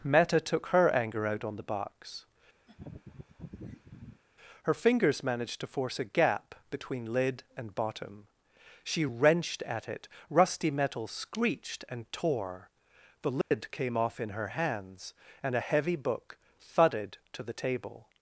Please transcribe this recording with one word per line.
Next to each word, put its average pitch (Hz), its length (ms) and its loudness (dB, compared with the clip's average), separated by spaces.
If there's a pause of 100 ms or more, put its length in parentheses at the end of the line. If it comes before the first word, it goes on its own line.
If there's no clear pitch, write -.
Meta 156 380 6
took - 260 -2
her 175 220 6
anger 110 380 0
out 107 160 -2
on 107 140 -6
the 107 60 -10
box. - 640 -8 (2500)
Her 156 100 2
fingers 220 500 4
managed 120 380 -4
to - 40 -6
force 131 320 -4
a 135 60 -4
gap 113 500 2 (160)
between 120 440 -6
lid 127 300 0 (120)
and 110 200 -10
bottom. 107 480 -6 (600)
She 160 220 -2
wrenched 147 600 4
at 117 240 -6
it. - 200 -10 (200)
Rusty 160 440 4
metal 139 340 -2
screeched - 800 -4
and 120 240 -8
tore. 98 580 -2 (520)
The 139 100 0
lid 131 380 -2
came 123 260 -4
off 113 240 0
in 110 100 -4
her 107 200 -4
hands 104 640 -6 (300)
and 131 100 -2
a 120 60 2
heavy 160 400 0
book - 400 -6 (240)
thudded 113 560 2 (160)
to - 100 -10
the 110 100 -8
table. 110 540 -4 (140)